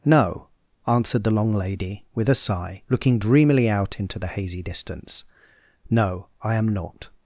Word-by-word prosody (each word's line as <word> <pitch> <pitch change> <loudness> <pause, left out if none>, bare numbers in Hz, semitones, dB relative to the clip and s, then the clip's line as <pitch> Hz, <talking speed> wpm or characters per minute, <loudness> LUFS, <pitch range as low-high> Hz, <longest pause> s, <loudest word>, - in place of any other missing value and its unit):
"No," 145 - +2 0.4
answered 120 -3 +4
the 110 - 0
long 110 0 0
lady, 100 +1 -6
with 115 - -3
a 135 - +4
sigh, 95 -4 +5
looking 125 -2 +1
dreamily 130 +2 +4
out 100 -1 -3
into 100 -1 -5
the 90 - -7
hazy 90 -1 -7
distance. - - -2 0.7
"No, 100 -5 -1
I 110 +1 -2
am 110 0 -1
not." 100 -5 -7
105 Hz, 155 wpm, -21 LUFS, 95-115 Hz, 0.7 s, sigh